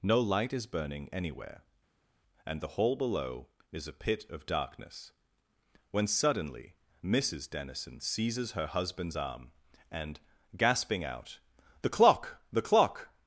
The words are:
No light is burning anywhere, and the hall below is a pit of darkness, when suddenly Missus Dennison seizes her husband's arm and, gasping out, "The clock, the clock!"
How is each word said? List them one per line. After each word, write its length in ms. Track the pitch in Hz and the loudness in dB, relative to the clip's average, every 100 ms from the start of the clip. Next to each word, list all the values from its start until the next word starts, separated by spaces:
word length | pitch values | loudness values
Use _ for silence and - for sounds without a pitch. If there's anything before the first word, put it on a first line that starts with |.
No 160 | 98 117 | 4 4
light 320 | 110 95 120 | 4 2 0
is 140 | 131 | -4
burning 440 | 110 85 73 73 71 | -2 -4 -2 -6 -6
anywhere, 500 | 92 87 67 - - _ _ _ _ _ _ _ _ | -4 -4 -6 -12 -14 _ _ _ _ _ _ _ _
and 160 | - 78 | -8 -6
the 140 | 82 | -4
hall 220 | - 113 135 | 2 2 2
below 500 | 127 87 65 62 - _ _ | 0 0 -2 -6 -12 _ _
is 160 | 82 76 | -10 -10
a 60 | |
pit 340 | - - 110 - | -4 -2 -2 -4
of 180 | 80 - | -12 -2
darkness, 640 | 80 65 - - - - _ _ _ _ _ _ _ _ | -2 -2 -8 -16 -16 -18 _ _ _ _ _ _ _ _
when 140 | 101 104 | 0 2
suddenly 680 | - 151 120 76 60 - _ _ _ | 4 2 2 -2 -8 -16 _ _ _
Missus 440 | 90 120 - 73 - | 0 2 2 -4 -6
Dennison 540 | 76 67 64 - 62 | -8 -6 -10 -12 -8
seizes 520 | - - 113 117 120 | -6 -2 -2 -2 -4
her 160 | 90 78 | -4 -2
husband's 500 | 92 90 - 85 78 | -2 -2 -4 -4 -4
arm 340 | 69 62 62 _ _ - _ | -4 -6 -14 _ _ -20 _
and, 300 | 82 76 76 _ _ _ - | -8 -8 -10 _ _ _ 2
gasping 460 | 117 127 - 95 | 4 4 0 -2
out, 380 | 71 62 - - _ _ _ - | -2 -6 -12 -18 _ _ _ -4
"The 80 | - | -4
clock, 500 | - 220 - - - _ | 8 8 8 -2 -16 _
the 100 | 113 | -2
clock!" 480 | - 214 143 - - _ | 4 6 6 0 -16 _